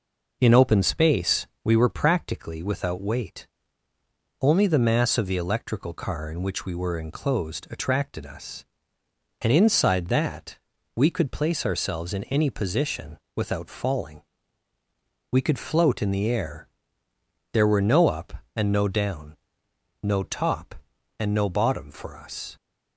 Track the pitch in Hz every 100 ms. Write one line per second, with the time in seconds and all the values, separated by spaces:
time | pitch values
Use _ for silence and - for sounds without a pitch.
0 | _ _ _ _ 123 120 131 104 95 -
1 | 160 107 85 - - _ - 113 120 -
2 | 151 175 - - - 80 92 101 90 90
3 | 98 123 98 - - _ _ _ _ _
4 | _ _ _ _ 135 175 202 151 117 117
5 | 120 - 95 92 87 110 - 104 87 85
6 | - 78 78 82 92 - 95 87 90 85
7 | 80 - 139 120 78 - - - - 135
8 | 139 - 71 73 - - _ _ _ _
9 | _ _ _ _ 110 143 214 - 113 92
10 | 87 131 160 78 - - _ _ _ -
11 | 151 - 147 - 156 170 107 90 - 82
12 | 85 95 - 143 156 - 98 98 147 -
13 | 71 76 _ - 107 85 85 - 127 135
14 | 80 76 _ _ _ _ _ _ _ _
15 | _ _ _ 131 - 139 - 160 165 -
16 | 101 98 107 120 78 76 - _ _ _
17 | _ _ _ _ _ 113 107 104 101 143
18 | 156 80 - - _ - 104 101 104 101
19 | 104 82 76 - _ _ _ _ _ _
20 | 104 98 92 - 165 85 - - _ _
21 | _ _ 104 104 104 92 117 117 69 -
22 | - - - - - - _ _ _